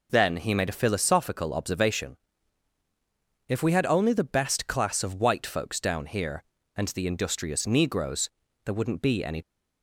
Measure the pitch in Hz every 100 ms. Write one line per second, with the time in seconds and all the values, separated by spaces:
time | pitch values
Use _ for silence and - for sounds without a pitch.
0 | _ 117 95 85 110 101 95 - 120 101
1 | - 185 - - 82 69 - 90 110 -
2 | 67 65 _ _ _ _ _ _ _ _
3 | _ _ _ _ _ 127 160 180 - 170
4 | 214 226 156 135 135 - - 131 104 -
5 | 98 95 120 107 - - - - 92 82
6 | 73 104 80 73 _ _ _ - 101 -
7 | 90 87 92 - 82 73 101 127 160 98
8 | 71 69 - _ _ _ - 101 113 90
9 | 139 110 73 80 - _ _ _